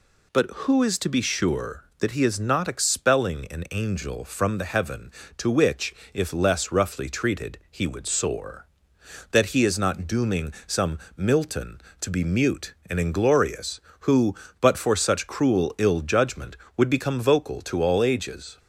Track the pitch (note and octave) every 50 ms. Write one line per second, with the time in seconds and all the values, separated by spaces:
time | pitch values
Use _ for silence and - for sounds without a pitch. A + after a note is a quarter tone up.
0 | _ _ _ _ _ _ - C3+ - - - - - - C4+ C4 B3+ A3+ F3+ -
1 | - E3 C3 B2+ A#2 - - - G2+ F2 C#2+ B1+ A#1+ A#1 - - _ _ _ _
2 | - G#2+ A#2 C#3+ C3+ A#2+ G2+ G2+ G#2+ A#2 C3+ D#3 F3+ E3+ C3 - - - - -
3 | _ C3 C3+ C3+ B2 F#2+ D#2 C#2+ C2 - - E2 F2 - - G2+ A2 G#2+ G2 E2
4 | E2 C#2 B1 A#1 - - - - G2 G2+ G#2+ G2 F#2 - - A2 F#2+ D2 C2+ A#1
5 | A#1 B1 - - - - - - - A#2+ A#2 D3 D#3 - C#2+ - - - - -
6 | - - _ F#2+ F#2 E2+ - E2+ F#2 F#2+ F2+ - - - F2 F#2+ G2 F#2+ - -
7 | C#2 C2 - - - A#2+ G2+ - A#1+ G#1 - - _ _ - - A#2+ - - -
8 | - - - - - E2 B1 G#1 G1+ G1+ - - - _ _ _ _ _ _ _
9 | - - - - - _ - A2+ A2 - - C3+ A#2 G#2 F#2 G#2 G2+ F#2+ E2+ -
10 | F2+ E2 A2+ A#2+ A#2+ A2 G2 E2+ D#2+ D#2 D2 - - - - - G2 E2 D#2 D2+
11 | - - - - F#2 A2 C3+ D#3 D3+ - - - A#1+ A#1+ A1+ - - - - _
12 | - F#2 F2+ F#2 E2 E2 F2+ A#2 C#3 C#3 - - - - - _ _ - F2 F2
13 | F2 E2+ D#2+ G2 A2 C3 D3+ C#3 F#2+ C2+ - - - - - - _ - - _
14 | - - C#3 C3 A#2+ G#2+ F#2+ - - - _ _ - B2+ - - - B2 G#2+ -
15 | - - G2 - - - - - D3 C3+ A2 F#2+ E2+ D2 - - G#2+ G#2 F2 E2
16 | D#2 D2+ - A2+ C3 B2 - - D2+ - - - - - _ - B2 B2 C#3+ C3+
17 | - C#3 C3+ B2+ A2+ C3+ D3 D3+ - - C2 B1 - - - F2 E2 F2 F2+ G2
18 | A#2 B2+ C3 A#2+ - - C2 - - - - _ _